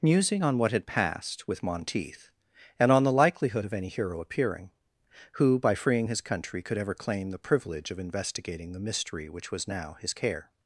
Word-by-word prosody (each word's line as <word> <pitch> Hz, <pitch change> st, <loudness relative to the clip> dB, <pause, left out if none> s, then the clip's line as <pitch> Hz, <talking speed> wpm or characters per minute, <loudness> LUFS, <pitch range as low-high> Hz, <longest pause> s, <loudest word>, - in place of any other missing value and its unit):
Musing 185 Hz, +4 st, +5 dB
on 145 Hz, -4 st, +3 dB
what 115 Hz, -1 st, +3 dB
had 110 Hz, -, 0 dB
passed -, -, -1 dB
with -, -, -4 dB
Monteith, 85 Hz, -2 st, -5 dB, 0.5 s
and 120 Hz, +1 st, +7 dB
on 135 Hz, 0 st, +8 dB
the 135 Hz, -, +4 dB
likelihood 140 Hz, -6 st, +4 dB
of 105 Hz, -, -7 dB
any 95 Hz, -3 st, -5 dB
hero 85 Hz, -3 st, -4 dB
appearing, 90 Hz, +2 st, -2 dB, 0.6 s
who, 130 Hz, -3 st, +5 dB
by -, -, +4 dB
freeing 120 Hz, -4 st, +2 dB
his 115 Hz, -2 st, -1 dB
country, 90 Hz, 0 st, -5 dB
could 110 Hz, +2 st, -3 dB
ever 100 Hz, -2 st, -3 dB
claim 95 Hz, -1 st, -4 dB
the 90 Hz, -, -8 dB
privilege 85 Hz, -, -1 dB
of 90 Hz, -, -8 dB
investigating 90 Hz, -2 st, -6 dB
the 90 Hz, +1 st, -10 dB
mystery 90 Hz, -7 st, -4 dB
which 85 Hz, +2 st, -11 dB
was -, -, -4 dB
now -, -, -7 dB
his -, -, -2 dB
care. -, -, -4 dB
105 Hz, 190 wpm, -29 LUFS, 90-130 Hz, 0.6 s, on